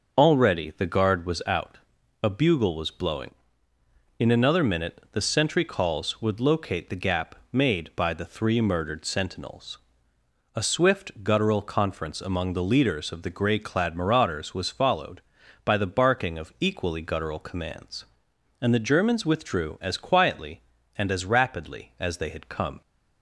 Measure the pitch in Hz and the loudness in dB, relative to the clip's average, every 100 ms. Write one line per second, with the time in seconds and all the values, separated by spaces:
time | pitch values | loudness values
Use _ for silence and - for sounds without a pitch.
0 | _ - 156 143 120 85 78 - 90 95 | _ 4 6 8 6 4 -4 -6 -2 2
1 | 95 95 85 85 - 85 - - _ _ | 4 2 0 -4 -2 -4 -4 -18 _ _
2 | _ _ 107 98 160 156 101 80 82 - | _ _ -4 2 2 4 2 0 -8 -4
3 | 87 71 60 _ _ _ _ _ _ _ | -4 -4 -8 _ _ _ _ _ _ _
4 | _ _ 117 117 127 180 131 85 82 - | _ _ 4 6 4 4 2 0 -4 -10
5 | _ 107 - - 151 180 160 - 87 76 | _ -4 0 0 2 0 -2 0 0 0
6 | - - 110 107 135 156 - 87 - 92 | -4 -4 -4 0 0 0 -2 -6 -6 -4
7 | 95 85 80 - _ 127 139 92 80 - | -2 -2 -4 -14 _ 0 2 0 -4 -2
8 | 85 82 82 - 110 117 107 87 78 78 | -2 -2 -10 -2 0 2 2 0 -4 -8
9 | - 101 95 - 71 - - - _ _ | -6 -4 -4 -8 -14 -14 -18 -20 _ _
10 | _ _ _ _ _ - - - 180 190 | _ _ _ _ _ -6 -4 2 2 2
11 | - - 101 107 107 104 - - 98 - | -6 -6 0 2 2 0 0 -2 -2 -2
12 | 78 - 92 90 92 90 90 131 120 76 | -10 -8 -4 -2 0 -2 2 2 2 -2
13 | - 85 87 - 101 107 - 95 87 82 | -8 -8 -10 -2 0 0 -2 -4 -2 -2
14 | 90 123 104 76 - 98 90 - 131 90 | 0 2 2 -2 -8 -6 -8 -2 0 0
15 | 71 92 _ _ - - - 107 98 107 | -6 -16 _ _ -20 -8 -2 0 0 2
16 | 127 123 92 80 80 _ 185 - 90 80 | 2 2 -4 -6 -12 _ -4 -2 -4 -4
17 | 80 82 80 78 - 87 80 - - - | -4 -4 -4 -8 -8 -8 -8 -10 -14 -16
18 | - _ _ _ _ _ 120 120 107 147 | -16 _ _ _ _ _ 2 2 4 2
19 | 220 233 156 156 - 92 78 - 95 - | 4 0 0 -2 -2 -2 -2 -6 -6 -6
20 | - 180 175 78 76 73 _ _ _ - | 2 4 4 0 -12 -14 _ _ _ -6
21 | 98 92 92 117 131 - 78 58 - _ | -2 -2 2 2 2 -4 -12 -14 -16 _
22 | 90 85 78 80 - - 82 - _ _ | -6 -4 -6 -8 -12 -4 -4 -6 _ _
23 | _ _ | _ _